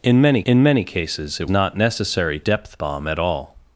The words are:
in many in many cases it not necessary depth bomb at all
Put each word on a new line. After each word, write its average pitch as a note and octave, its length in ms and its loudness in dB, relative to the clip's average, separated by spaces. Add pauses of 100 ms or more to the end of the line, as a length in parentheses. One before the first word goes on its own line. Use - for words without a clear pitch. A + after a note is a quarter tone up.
in B2 160 4
many C#3 260 4
in B2 160 4
many C#3 220 4
cases D#2+ 580 -8
it D#2+ 100 -6
not F#2+ 260 0
necessary F#2+ 640 -2
depth - 420 -4
bomb D2 280 -6
at D#2 120 -4
all E2 380 -4 (180)